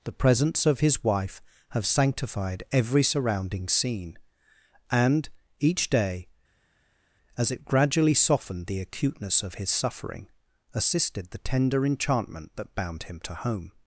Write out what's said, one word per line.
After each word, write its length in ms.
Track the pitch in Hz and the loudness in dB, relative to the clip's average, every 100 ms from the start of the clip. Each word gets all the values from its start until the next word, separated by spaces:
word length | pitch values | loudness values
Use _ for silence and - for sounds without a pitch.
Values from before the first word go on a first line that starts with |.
The 80 | - | -10
presence 540 | - 135 120 151 - | 2 4 6 4 2
of 140 | 156 139 | 2 4
his 240 | 151 - | 2 2
wife 380 | 113 98 95 - - _ _ | 2 0 -2 -10 -20 _ _
have 140 | 117 | -4
sanctified 760 | 101 - 139 131 127 107 95 92 - | 0 2 2 2 -6 -4 -4 -6 0
every 320 | 135 117 139 | 0 2 2
surrounding 680 | 135 147 120 101 95 95 92 | 2 0 0 0 -2 -4 -2
scene, 480 | - 127 110 87 - - _ _ _ _ _ _ | -2 0 -4 -8 -14 -20 _ _ _ _ _ _
and, 400 | 123 123 151 - - _ _ | 4 4 4 0 -16 _ _
each 300 | 147 180 - | 0 2 0
day, 380 | 123 98 90 - _ _ _ _ _ _ _ _ _ _ - | 2 0 -4 -10 _ _ _ _ _ _ _ _ _ _ -4
as 140 | 117 | -2
it 120 | - | -4
gradually 500 | - 131 143 160 156 | 0 4 4 4 4
softened 520 | 151 - 143 - 90 87 | 4 2 2 0 -8 -6
the 140 | 95 | -6
acuteness 600 | 92 - 139 - 101 - | -6 -2 -2 -2 -4 -2
of 140 | 98 - | -4 -8
his 140 | 98 | -4
suffering, 580 | - 123 - - 85 95 _ _ _ _ | -2 -4 -4 -10 -10 -14 _ _ _ _
assisted 560 | - - 170 - - 90 | -4 -2 -2 -2 -6 -10
the 80 | - | -6
tender 480 | - 131 131 135 139 | 0 2 2 2 2
enchantment 680 | 139 - 127 - 156 78 - | 0 0 0 -2 -12 -12 -12
that 180 | - | -8
bound 300 | - 90 82 | -6 -6 -8
him 160 | - 85 | -10 -10
to 140 | - | -10
home. 380 | 85 120 107 85 _ _ | -6 -4 -4 -8 _ _